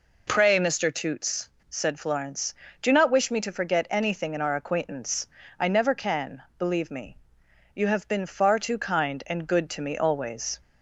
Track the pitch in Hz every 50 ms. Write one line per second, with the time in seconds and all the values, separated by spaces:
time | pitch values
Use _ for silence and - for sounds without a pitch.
0 | _ _ _ _ _ - - 214 208 208 202 190 180 170 160 - 175 160 - -
1 | - 160 151 - - - - - - _ _ _ _ _ - - - 160 147 147
2 | - 160 147 143 139 139 143 - - - - _ - - - _ - 247 262 285
3 | 214 240 247 269 247 - 233 226 214 202 185 - 185 170 185 170 - - - 208
4 | 220 214 196 - 175 156 156 151 151 147 143 147 _ - 180 175 - - - 135
5 | 110 - - - - _ _ - - - - _ 180 180 190 214 226 269 254 -
6 | - 208 165 151 135 - - 131 - _ _ _ 180 175 180 170 160 - 143 131
7 | 110 - - - _ _ _ _ _ _ _ _ _ _ _ - 208 202 214 202
8 | - _ 214 202 185 175 - - 196 196 214 226 - - 240 220 - - 185 165
9 | 151 139 139 139 - - 170 170 160 160 180 175 160 151 - - 147 143 147 -
10 | 156 160 151 139 131 117 117 - - - - - _ _ _ _